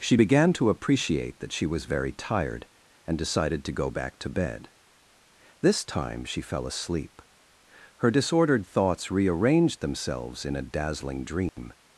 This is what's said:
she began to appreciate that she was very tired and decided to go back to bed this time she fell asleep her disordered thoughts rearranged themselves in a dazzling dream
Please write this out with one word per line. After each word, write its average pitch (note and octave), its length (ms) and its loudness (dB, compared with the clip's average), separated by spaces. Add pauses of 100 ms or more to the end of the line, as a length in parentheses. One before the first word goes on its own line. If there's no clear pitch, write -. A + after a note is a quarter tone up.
she - 160 4
began C3+ 380 6
to A#2 160 2
appreciate D#2+ 720 0
that - 100 -10
she - 160 -2
was D2+ 180 -2
very C2+ 280 -2
tired C#2 560 -4 (360)
and D#2+ 140 -2
decided D#2 460 -2
to C#2+ 160 -4
go C#2 100 -2
back C2 280 -6
to - 100 -8
bed C2 420 -4 (920)
this G3 220 4
time A#1+ 400 -6
she - 180 -6
fell C2 260 -6
asleep - 540 -6 (760)
her A#2+ 140 4
disordered C#3 540 2
thoughts F#2+ 460 0
rearranged G2 720 2
themselves B1+ 640 -6
in C#2 100 -2
a C2+ 80 -4
dazzling C2+ 600 -4
dream C#2+ 480 -4 (240)